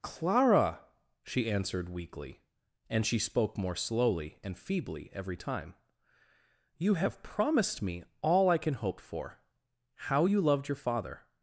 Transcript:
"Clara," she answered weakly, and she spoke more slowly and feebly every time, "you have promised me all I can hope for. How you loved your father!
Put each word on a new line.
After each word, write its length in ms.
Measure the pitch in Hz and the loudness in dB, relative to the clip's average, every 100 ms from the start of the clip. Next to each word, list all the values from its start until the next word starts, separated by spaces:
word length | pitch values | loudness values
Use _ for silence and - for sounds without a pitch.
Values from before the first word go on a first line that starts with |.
"Clara," 840 | - - 165 226 269 180 90 82 _ _ _ _ | -12 -6 0 4 6 6 4 -2 _ _ _ _
she 280 | - 127 113 | -4 -2 2
answered 380 | 101 95 92 87 | 0 0 -4 -4
weakly, 520 | 87 85 73 67 67 _ _ _ _ _ | -8 -8 -10 -12 -14 _ _ _ _ _
and 160 | 113 | -2
she 140 | 107 110 | 0 0
spoke 380 | - 127 107 - | 0 0 0 -2
more 180 | 92 | -4
slowly 640 | 87 - 117 120 87 76 - | -4 -2 2 2 0 -4 -10
and 140 | 98 87 | -10 -10
feebly 520 | - 190 - 76 - | -4 -4 -4 -8 -8
every 240 | - 95 87 | -8 -6 -6
time, 380 | - 120 80 - _ _ _ _ _ _ _ _ _ _ | -6 -6 -8 -16 _ _ _ _ _ _ _ _ _ _
"you 180 | 190 | 0
have 260 | 175 185 - | 2 0 -4
promised 640 | - - 247 311 - - | -8 -2 2 2 0 -2
me 200 | 98 87 - _ | -6 -6 -12 _
all 260 | 156 180 190 | 2 4 4
I 80 | 165 | 2
can 180 | 160 | 0
hope 240 | 131 104 - | -2 -4 -4
for. 420 | - 82 67 - _ _ _ _ _ | -8 -8 -8 -14 _ _ _ _ _
How 320 | _ - 143 | _ -2 2
you 180 | 180 208 | 4 4
loved 280 | 156 143 135 | 4 2 0
your 80 | 143 | -4
father! 460 | - 117 95 - _ _ | 0 -2 -4 -12 _ _